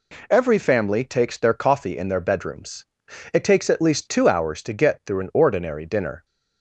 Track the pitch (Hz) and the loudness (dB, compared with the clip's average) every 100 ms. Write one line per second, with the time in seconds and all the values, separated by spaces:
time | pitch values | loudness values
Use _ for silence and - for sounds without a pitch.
0 | _ - - 214 254 208 - 123 104 107 | _ -20 2 2 4 2 4 2 2 -2
1 | 135 131 120 - 117 113 135 139 95 71 | -2 0 -2 0 0 2 0 0 -2 -6
2 | 95 92 87 95 82 - - - _ _ | -4 -2 -2 -2 -4 -12 -16 -18 _ _
3 | _ - - 170 - 196 - 165 165 143 | _ -20 -4 -2 2 2 2 2 2 0
4 | - - 247 90 80 76 - 107 147 - | -2 2 2 2 -2 -6 -10 0 0 0
5 | - 95 92 - 156 95 85 76 82 104 | -6 -6 -2 2 2 2 -6 -8 -4 -4
6 | 82 64 _ _ _ _ | -4 -8 _ _ _ _